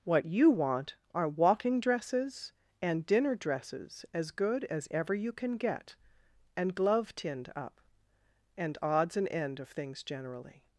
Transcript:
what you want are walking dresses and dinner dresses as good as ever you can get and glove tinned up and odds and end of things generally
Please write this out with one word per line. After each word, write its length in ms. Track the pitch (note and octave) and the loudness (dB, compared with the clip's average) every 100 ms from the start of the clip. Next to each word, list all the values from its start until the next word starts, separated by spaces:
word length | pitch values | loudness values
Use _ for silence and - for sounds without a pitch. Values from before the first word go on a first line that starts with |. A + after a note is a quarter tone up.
what 220 | - E3 | 4 2
you 260 | D#3+ F#3+ D#4+ | 2 6 6
want 460 | G#3 C#3 C3 C#3 - _ | 6 2 0 -4 -14 _
are 140 | E3+ D#3+ | -2 -2
walking 520 | D3+ E3+ G#3+ B3 B3+ | 4 4 6 2 0
dresses 720 | B3 B3 - B3+ C4+ - - _ _ _ | 2 0 0 -2 -2 -8 -18 _ _ _
and 240 | F3+ E3 D#3+ | -2 -2 2
dinner 300 | G#3+ C#4+ A#3+ | 2 4 0
dresses 680 | D#3+ C3+ - - - - - | -2 -2 -4 -12 -12 -16 -8
as 180 | E3+ D#3+ | -6 -4
good 320 | - G3+ B3+ - | -2 0 0 -2
as 220 | D#3 - | -6 -2
ever 240 | D#3 D#3+ | -4 -2
you 180 | G3+ A3+ | -2 -4
can 260 | A#3 B3 A#3 | -4 -4 -2
get 380 | A#3 D3+ - - - _ _ _ _ - | -2 -2 -10 -20 -20 _ _ _ _ -4
and 180 | F#3 | -2
glove 400 | F#3 F#3+ A3 A3 - | 2 2 2 0 -8
tinned 360 | E3 C3 B2 | -8 -8 -10
up 280 | - C3+ _ _ _ _ _ _ _ _ - | -10 -12 _ _ _ _ _ _ _ _ -6
and 220 | E3 D3 | -6 -2
odds 340 | D3+ D#3 E3+ G#3 | 2 2 2 0
and 120 | G3 | -2
end 320 | E3 C#3+ C3+ | -2 -4 -6
of 80 | C3 | -8
things 340 | - C#3 C3 | -8 -8 -10
generally 600 | - C#3 C3 B2 B2+ - _ | -10 -8 -8 -10 -14 -20 _